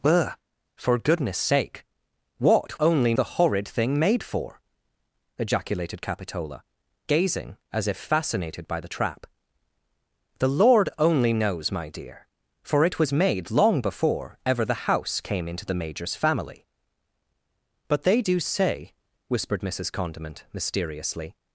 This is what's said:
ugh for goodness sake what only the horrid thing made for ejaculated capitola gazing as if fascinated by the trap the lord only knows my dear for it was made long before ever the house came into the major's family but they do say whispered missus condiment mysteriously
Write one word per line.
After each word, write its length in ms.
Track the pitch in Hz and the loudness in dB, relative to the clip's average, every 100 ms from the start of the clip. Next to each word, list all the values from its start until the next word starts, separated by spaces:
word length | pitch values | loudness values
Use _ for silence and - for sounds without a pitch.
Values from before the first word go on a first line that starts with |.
ugh 300 | 151 175 120 - _ _ _ | 4 2 2 -6 _ _ _
for 220 | _ - 123 | _ 0 0
goodness 400 | - 165 120 90 | 2 2 0 -2
sake 480 | - 139 98 - _ _ _ _ _ _ | 0 0 0 -10 _ _ _ _ _ _
what 400 | 143 214 - - | 4 4 0 0
only 340 | 156 160 120 | 2 4 4
the 260 | 117 117 - | 2 0 2
horrid 260 | 175 101 104 | 2 2 -2
thing 320 | - 117 143 | -2 0 2
made 240 | 165 240 | 2 0
for 380 | - 92 64 - _ _ _ _ _ _ _ - | -2 -4 -4 -12 _ _ _ _ _ _ _ -8
ejaculated 640 | 110 104 - 90 85 90 | -2 -2 -2 -4 -4 -6
capitola 600 | - 90 92 90 78 67 _ _ _ _ - | -6 -6 -6 -6 -6 -10 _ _ _ _ 0
gazing 500 | 151 185 90 58 - _ | 0 2 -2 -6 -16 _
as 160 | 107 101 | -2 -2
if 80 | 95 | -4
fascinated 720 | - 156 - 107 85 85 80 | 0 0 0 -2 -4 -6 -6
by 120 | 85 | -6
the 140 | 82 | -6
trap 320 | - 101 73 - _ _ _ _ _ _ _ _ _ _ _ | -4 -4 -4 -20 _ _ _ _ _ _ _ _ _ _ _
the 100 | 135 | 0
lord 420 | 139 226 233 175 - | 4 6 6 4 2
only 340 | 160 156 120 | 4 4 4
knows 380 | 113 107 87 76 | 2 0 0 -4
my 180 | 90 80 | -4 -6
dear 380 | 78 65 67 _ _ _ _ | -10 -12 -16 _ _ _ _
for 220 | - 143 | 0 2
it 140 | 170 - | 2 2
was 140 | 156 | 0
made 380 | 139 185 98 85 | 2 2 0 0
long 300 | 113 214 165 | 2 4 2
before 580 | 104 - 160 85 65 - | -2 0 -2 0 -6 -6
ever 200 | 127 120 | -2 0
the 200 | 110 117 - | 0 -2 0
house 300 | 147 - - | 0 0 -6
came 280 | - 98 85 | -2 -4 -4
into 160 | 87 | -6
the 160 | - 90 | -4 -4
major's 340 | 80 73 87 | -4 -6 -8
family 520 | - 156 135 71 - _ _ _ _ _ _ _ _ _ _ _ _ _ | -2 0 0 -4 -14 _ _ _ _ _ _ _ _ _ _ _ _ _
but 140 | 147 | 0
they 180 | 185 233 | 2 2
do 180 | 208 180 | 2 0
say 540 | - - 185 73 82 _ _ _ _ | 0 0 0 -2 -8 _ _ _ _
whispered 340 | 117 - 101 | -2 0 -2
missus 280 | 95 - 90 | -2 -4 -6
condiment 540 | - 87 80 78 78 - | -4 -4 -4 -10 -10 -12
mysteriously 840 | 95 - 104 82 76 - 85 80 _ _ | -6 -4 -2 -4 -4 -6 -6 -8 _ _